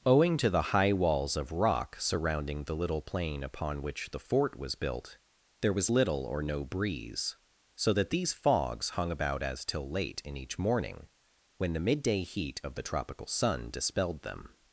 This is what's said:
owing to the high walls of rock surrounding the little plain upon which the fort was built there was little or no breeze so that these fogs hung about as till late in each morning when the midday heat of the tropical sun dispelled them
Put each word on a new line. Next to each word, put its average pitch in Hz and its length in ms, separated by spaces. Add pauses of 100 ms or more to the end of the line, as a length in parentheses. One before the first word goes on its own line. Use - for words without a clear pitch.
owing 156 340
to 117 120
the 87 240
high 101 200
walls 78 440
of 71 140
rock 82 480
surrounding 76 640
the 80 120
little 80 280
plain 78 400
upon 71 400
which - 260
the 71 100
fort 135 380
was 65 160
built - 460 (420)
there 104 120
was 98 180
little 98 360
or 67 160
no 73 220
breeze 73 720 (400)
so - 180
that 98 180
these 175 220
fogs 69 580
hung 87 200
about 69 320
as 65 220
till 69 260
late 85 340
in 71 120
each 65 200
morning 90 500 (500)
when 87 160
the 80 80
midday 113 420
heat 82 400
of 67 120
the - 80
tropical - 440
sun 67 440
dispelled 87 520
them 50 320 (180)